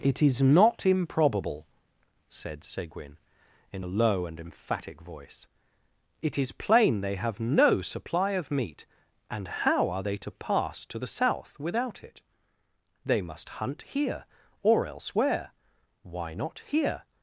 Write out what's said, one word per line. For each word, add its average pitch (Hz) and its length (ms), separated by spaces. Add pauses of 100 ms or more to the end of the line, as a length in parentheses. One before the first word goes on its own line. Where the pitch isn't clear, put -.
"It 139 220
is 131 180
not 165 420
improbable," 131 840 (600)
said 76 360
Seguin, 78 560 (520)
in 92 140
a 90 100
low 101 340
and 82 120
emphatic 82 640
voice. 80 480 (760)
"It 143 160
is - 240
plain 202 380
they 98 160
have 110 240
no 143 400
supply 185 500
of 185 180
meat, 120 380 (420)
and 107 200
how 262 400
are 92 160
they 101 140
to - 120
pass - 540
to 117 160
the 123 120
south - 460
without 214 460
it? - 180 (800)
They 120 160
must - 380
hunt 117 240
here 262 420 (380)
or 190 240
elsewhere. 82 640 (520)
Why 85 300
not 117 280
here?" 226 420 (200)